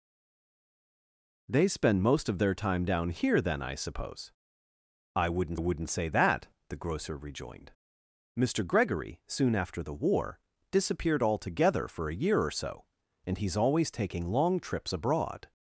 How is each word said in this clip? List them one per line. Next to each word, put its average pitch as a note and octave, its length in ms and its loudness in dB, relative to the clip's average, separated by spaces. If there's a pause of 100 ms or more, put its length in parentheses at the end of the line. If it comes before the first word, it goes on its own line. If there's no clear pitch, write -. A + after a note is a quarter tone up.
(1500)
"They D3 200 4
spend G#2+ 340 4
most C3 280 4
of F#2+ 80 0
their G2 180 4
time F2+ 300 0
down F2 240 0
here G#3+ 320 2
then, D#2 200 -2
I C2 140 -6
suppose?" - 560 -8 (840)
"I F2 140 2
wouldn't E2+ 320 0
wouldn't E2 340 0
say F2 200 -2
that," F#2+ 400 2 (200)
the - 80 -8
grocer D#2+ 400 -6
rejoined. C#2 560 -12 (640)
"Mister A#2+ 260 2
Gregory, F2+ 640 0
soon B2 280 2
after F2+ 280 -2
the D2+ 120 -8
war, F2+ 440 -2 (320)
disappeared E3 520 0
altogether A2 640 0
for D#2 220 -4
a D#2+ 40 -4
year D3+ 280 2
or D2+ 80 0
so, - 340 -8 (400)
and F#2+ 140 -2
he's F#2+ 180 -2
always C#3+ 340 2
taking F2+ 360 -4
long D#3+ 340 0
trips - 320 -6
abroad. A2+ 560 -2 (220)